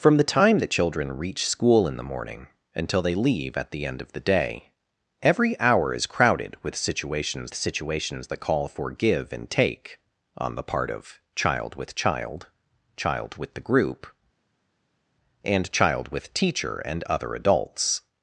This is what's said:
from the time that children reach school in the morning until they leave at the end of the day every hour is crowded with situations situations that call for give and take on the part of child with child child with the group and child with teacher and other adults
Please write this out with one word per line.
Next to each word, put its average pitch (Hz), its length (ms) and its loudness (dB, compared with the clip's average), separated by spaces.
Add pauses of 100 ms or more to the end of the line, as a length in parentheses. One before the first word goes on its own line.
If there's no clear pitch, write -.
from 151 160 8
the 147 160 2
time 214 240 6
that - 140 0
children 78 440 0
reach 82 300 -4
school 113 420 4
in 67 80 -2
the 64 140 -8
morning 60 380 -8 (260)
until 85 300 0
they 87 100 0
leave 92 420 0
at 65 140 -4
the 73 160 -6
end 65 160 -8
of 58 120 -14
the 73 60 -8
day 69 520 0 (500)
every 226 380 2
hour 95 340 4
is 62 140 -2
crowded 78 560 2
with 76 120 -4
situations 73 800 -4
situations 76 720 -4
that - 140 -8
call 73 280 -2
for 65 220 -6
give 71 420 0
and 58 160 -10
take - 500 0 (380)
on 62 180 -4
the 58 80 -6
part 64 280 -2
of 53 280 -10 (160)
child 58 420 0
with 67 180 -10
child 73 540 -2 (460)
child 58 440 -4
with - 160 -8
the 67 60 -8
group 107 460 0 (1400)
and 95 300 0
child 67 380 2
with - 240 -8
teacher - 500 -2
and 80 200 -6
other 64 300 -2
adults - 680 0 (200)